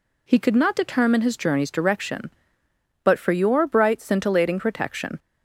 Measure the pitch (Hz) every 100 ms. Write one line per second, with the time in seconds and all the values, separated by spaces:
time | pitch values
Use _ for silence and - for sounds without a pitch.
0 | _ _ _ 247 - 233 349 - 370 -
1 | 233 233 240 226 170 143 143 - 175 202
2 | - - - _ _ _ _ _ _ _
3 | - 185 - 180 196 269 330 226 214 226
4 | - 196 202 190 170 185 226 - - -
5 | - - _ _